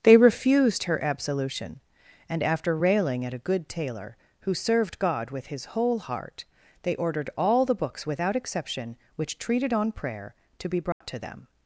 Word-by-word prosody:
They 225 0 +13
refused 245 +1 +6
her 165 -3 0
absolution; 140 -2 -3 0.5
and 165 -1 -3
after 160 +1 +1
railing 175 -8 +2
at 125 - -6
a 125 - -6
good 185 +4 -1
tailor, 120 - -7 0.2
who 190 -1 -1
served 230 -1 +1
God 145 -11 -1
with 135 0 -8
his 140 -3 -8
whole 235 +1 0
heart, - - -8 0.4
they 175 -2 0
ordered 160 -3 -2
all 225 +10 +4
the 255 -1 +2
books 155 -5 -6
without 175 - 0
exception, 130 - -5 0.2
which 155 -1 -4
treated 245 +2 0
on 215 0 +2
prayer 105 - -8 0.2
to 180 - -5
be 180 0 0
brought 175 0 -6
to - - -7
them. - - -12
170 Hz, 175 wpm, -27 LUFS, 140-220 Hz, 0.5 s, They